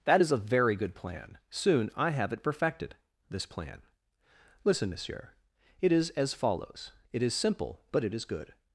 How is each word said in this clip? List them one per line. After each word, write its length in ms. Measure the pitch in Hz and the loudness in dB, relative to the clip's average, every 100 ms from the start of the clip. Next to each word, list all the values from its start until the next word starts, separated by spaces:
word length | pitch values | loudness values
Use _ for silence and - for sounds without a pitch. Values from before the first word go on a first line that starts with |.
That 180 | - 180 | 4 4
is 100 | 160 | 6
a 60 | 135 | 2
very 400 | 107 127 123 101 | 2 4 4 2
good 180 | 101 | -2
plan. 440 | - 92 85 - - _ | -6 -10 -10 -14 -20 _
Soon 400 | - 202 143 107 - | -2 2 4 2 -2
I 140 | 160 | -2
have 220 | 143 101 | 0 -2
it 100 | 113 | -2
perfected, 520 | 143 147 160 - - - _ _ _ | -4 0 -2 -2 -12 -12 _ _ _
this 180 | 95 - | -10 -8
plan. 360 | - 78 - _ _ _ _ _ _ _ _ | -10 -10 -12 _ _ _ _ _ _ _ _
Listen, 280 | 214 180 98 | 0 0 -2
monsieur; 460 | 85 - - - _ _ _ _ _ | -6 -10 -12 -14 _ _ _ _ _
it 100 | 185 | 4
is 200 | 165 165 | 4 2
as 240 | - 139 | -2 -2
follows. 580 | - 120 92 - - - - _ | 0 0 0 -6 -14 -18 -20 _
It 80 | 117 | -2
is 120 | 120 | 0
simple, 460 | - 220 202 65 - _ | 0 0 0 -6 -8 _
but 120 | 143 | -2
it 100 | 110 | -2
is 120 | 113 - | -4 -6
good. 260 | 85 73 _ _ | -8 -8 _ _